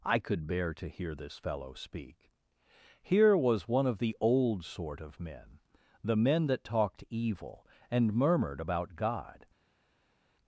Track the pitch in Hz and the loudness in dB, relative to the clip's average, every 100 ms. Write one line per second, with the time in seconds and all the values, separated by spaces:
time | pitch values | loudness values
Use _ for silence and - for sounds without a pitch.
0 | - 113 - 98 76 90 87 80 80 - | 0 -2 0 -4 -2 -2 -2 -4 -10 -8
1 | 85 73 73 - - 71 65 - - - | -8 -8 -12 -10 -8 -6 -10 -14 -14 -12
2 | - - _ _ _ _ _ _ - _ | -14 -20 _ _ _ _ _ _ -20 _
3 | - 196 214 190 123 110 - 123 135 110 | 0 6 6 6 4 2 2 2 2 0
4 | 117 - 113 131 123 101 - - 80 73 | -2 2 2 4 2 0 -6 -8 -8 -8
5 | 78 - 82 67 - - _ _ _ _ | -12 -10 -10 -10 -18 -20 _ _ _ _
6 | 104 107 120 165 151 127 - 110 104 - | 0 2 4 2 2 -2 -2 0 0 -4
7 | - 113 117 101 67 - _ - _ 123 | -8 -4 -2 -4 -8 -16 _ -20 _ 2
8 | 113 107 143 170 87 73 82 87 85 85 | 2 2 2 2 0 -4 -2 -2 -4 -4
9 | 110 113 - - - _ _ _ _ _ | -4 -4 -10 -18 -20 _ _ _ _ _
10 | _ _ _ _ | _ _ _ _